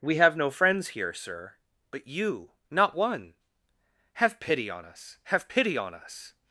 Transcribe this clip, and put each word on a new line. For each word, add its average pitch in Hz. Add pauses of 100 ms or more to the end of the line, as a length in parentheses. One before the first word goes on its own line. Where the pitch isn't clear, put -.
We 156
have 160
no 143
friends 185
here, 92
sir, 90 (380)
but 135
you, 143 (180)
not 185
one; 185 (800)
have 220
pity 127
on 87
us! -
have -
pity 233
on 95
us!" - (160)